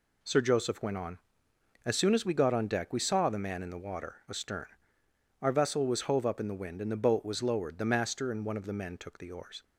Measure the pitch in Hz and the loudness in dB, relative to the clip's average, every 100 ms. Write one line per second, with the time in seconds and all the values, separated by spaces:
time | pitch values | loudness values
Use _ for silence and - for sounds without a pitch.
0 | _ _ - 139 123 120 - - 107 98 | _ _ 2 2 6 4 4 -4 -4 -4
1 | 85 90 _ _ _ _ _ _ 120 - | -6 -10 _ _ _ _ _ _ -2 2
2 | 190 220 190 151 131 120 107 101 85 123 | 4 4 2 4 4 4 2 -2 0 -2
3 | - 190 160 107 98 90 90 87 98 90 | 0 2 2 0 -4 -4 -6 -8 -6 -6
4 | 78 - - - - 92 - - _ _ | -8 -14 -12 -10 -6 -8 -8 -18 _ _
5 | _ _ _ _ 135 131 143 151 131 120 | _ _ _ _ 2 2 2 2 0 0
6 | - 139 117 107 107 98 92 90 107 110 | 0 2 0 0 -4 -4 -6 -4 -4 2
7 | 117 113 107 101 123 117 82 82 110 120 | 4 4 0 -2 0 0 -2 -2 2 2
8 | 117 - 131 110 107 107 98 104 90 87 | 2 -2 -4 -2 -4 -4 -4 -6 -6 -10
9 | - - 90 87 - - _ | -14 -14 -12 -12 -12 -16 _